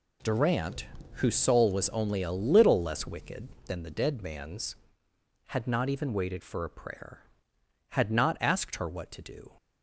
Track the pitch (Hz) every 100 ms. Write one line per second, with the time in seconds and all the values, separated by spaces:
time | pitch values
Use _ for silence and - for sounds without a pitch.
0 | _ _ 113 110 156 139 82 - - -
1 | - - 127 - - 120 110 95 92 113
2 | 107 101 87 92 110 190 214 101 85 76
3 | - 80 - - 131 - - 90 82 -
4 | 139 127 87 76 73 101 - - _ _
5 | _ _ _ _ - 131 120 120 131 139
6 | 143 101 92 90 - 92 82 - - -
7 | - - - _ _ _ _ _ _ -
8 | 107 113 143 - 123 185 - - 85 87
9 | - - - - - - _ _